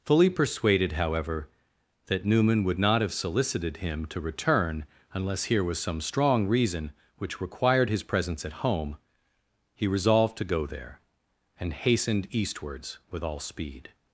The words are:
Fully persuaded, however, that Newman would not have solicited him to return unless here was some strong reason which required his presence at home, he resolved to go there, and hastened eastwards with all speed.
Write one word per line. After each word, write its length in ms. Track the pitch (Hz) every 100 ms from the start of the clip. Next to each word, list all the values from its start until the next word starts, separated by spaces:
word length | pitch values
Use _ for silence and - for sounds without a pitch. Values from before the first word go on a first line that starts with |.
Fully 260 | - 156 185
persuaded, 640 | 185 147 - 110 95 90
however, 560 | 78 82 80 80 80 73 _ _ _ _ _ -
that 180 | 95
Newman 380 | 95 110 110 113
would 160 | 92 90
not 240 | 101 113
have 100 | 104
solicited 640 | - 90 95 131 90 85 76
him 280 | 87 78 78
to 140 | 90
return 680 | 78 76 - 139 85 78 76 _ _
unless 320 | 95 95 95
here 200 | - 110
was 180 | 87 82
some 180 | - 80
strong 480 | - - 143 120 98
reason 440 | 120 113 85 76 - _ _
which 220 | 98 -
required 500 | 90 - 127 131 123
his 120 | 104
presence 440 | - 98 85 78 80
at 180 | -
home, 340 | 131 90 73 73 _ _ _ _ _ _ _
he 120 | _ 101
resolved 520 | 98 98 110 113 -
to 60 |
go 220 | 87 82 71
there, 340 | 69 62 - _ _ _ _ _ _
and 140 | 92
hastened 540 | 80 127 117 - 104 92
eastwards 680 | 117 98 - 76 69 - - _
with 120 | 85
all 180 | 80 76
speed. 500 | - - 78 65 - _ _